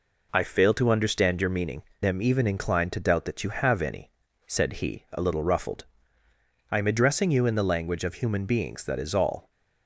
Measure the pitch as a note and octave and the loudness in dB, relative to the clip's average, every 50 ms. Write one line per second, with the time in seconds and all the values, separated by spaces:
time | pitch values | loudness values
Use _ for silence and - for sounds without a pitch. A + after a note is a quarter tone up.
0 | _ _ _ _ _ _ - F#2 F2+ - - - F#2+ G2+ G#2+ - B2+ A#2 A2+ A2 | _ _ _ _ _ _ 0 0 0 2 4 4 4 4 4 2 2 2 2 2
1 | G#2+ A2 - - G2 F#2 F2+ F2 F#2+ F#2 F#2 F2+ F2 D#2 B1+ D2 - _ _ _ | 2 -2 0 2 2 2 2 0 0 0 0 -2 -4 -4 -6 -10 -12 _ _ _
2 | - G2 F#2 F#2 G#2+ B2 B2+ C3 A#2+ G#2+ G2 F#2+ - - F#2+ F2 F2 F2+ - F2 | 0 0 0 2 0 0 2 2 2 0 -2 -2 -2 0 2 2 0 0 -4 -2
3 | F2+ F#2+ F2 E2 - E2+ - - - F#2+ - - - C3 A#2 F2+ D#2 C2+ A1 G1+ | 2 2 2 2 0 -4 -8 -4 -6 -6 -4 -2 0 0 0 0 -2 -4 -6 -10
4 | - _ _ _ _ _ _ _ _ - - - F2 C2+ - - - C2+ G1+ - | -16 _ _ _ _ _ _ _ _ -6 -2 -2 0 -2 -2 -4 -6 -6 -6 -8
5 | _ _ - - F2+ F2+ D#2 D#2 D2+ F2 F2+ D#2+ - - G1+ - - _ _ _ | _ _ -6 -2 -2 0 0 0 0 2 0 0 0 -6 -10 -10 -14 _ _ _
6 | _ _ _ _ _ _ _ _ _ _ _ _ _ _ A2 G#2+ G2+ G#2 A2 A2 | _ _ _ _ _ _ _ _ _ _ _ _ _ _ -4 0 0 0 2 4
7 | A#2+ C#3 C#3 - G3+ F3+ D3 B2 B2 A#2+ A2 G#2+ G2 F#2 F2 E2+ E2 E2 F2 D#2+ | 2 2 4 2 0 2 2 2 2 2 2 2 2 2 0 0 0 -4 -4 -2
8 | - F2 - - - A#2 G#2 G2 G2 F#2+ A#2+ A#2 F2 A#1 A1 - - - C2+ B1+ | -2 -6 -4 -2 -2 -2 0 -2 0 0 0 0 -2 -4 -8 -10 -6 -6 -4 -4
9 | C#2+ D#2 G2 G2 E2+ - G1+ - _ _ _ _ _ _ _ _ _ | -4 -2 0 2 2 0 -2 -6 _ _ _ _ _ _ _ _ _